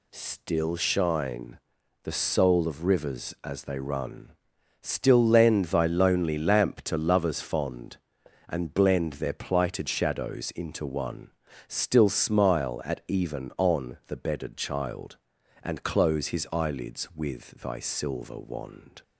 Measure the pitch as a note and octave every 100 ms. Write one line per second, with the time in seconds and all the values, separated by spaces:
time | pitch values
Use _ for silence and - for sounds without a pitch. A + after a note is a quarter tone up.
0 | _ - - - - D#2+ D#2+ E2+ - G2
1 | F2 D#2+ C#2 A#1+ A#1 A1 _ _ _ _
2 | - - - - F#2 F2 D#2+ D2 F2 F2+
3 | D2 B1+ - - D2 C#2 - C2+ C2+ C#2
4 | B1 A1 A1 _ _ _ _ _ - -
5 | C3 B2 A#2 A2+ A#2 G#2+ E2+ F2+ E2 F2
6 | F#2 F2+ E2 D#2 D#2+ G#2+ F2 - - D#2
7 | D#2+ F#2 E2 D2 - D#2+ C#2 B1 A1 -
8 | _ _ - _ - F2 E2 F#2+ F#2+ F#2
9 | E2 D2 D2+ - - F2+ F2+ - D2+ -
10 | E2 C2 A#1 G#1+ - - E2+ - C#2+ C#2
11 | B1+ A1 G#1+ _ _ - - - - B2
12 | G#2 - - G#2+ G2+ E2 C2+ A#1+ - E2
13 | - F#2+ E2+ D2 C2 - F#2 D#2 B1+ A#1+
14 | _ C2+ E2 D2+ A#1 A1 - C#2+ C2 G1+
15 | G1+ - _ _ _ _ - D#2+ - G#2
16 | E2+ D#2 D2 E2+ - E2 D#2 C#2 A1+ A1+
17 | - D#2 D2+ A#1+ - - - A#1 - -
18 | D2 B1+ A1+ A1 G#1+ A#1 G#1+ G1+ G1+ -
19 | _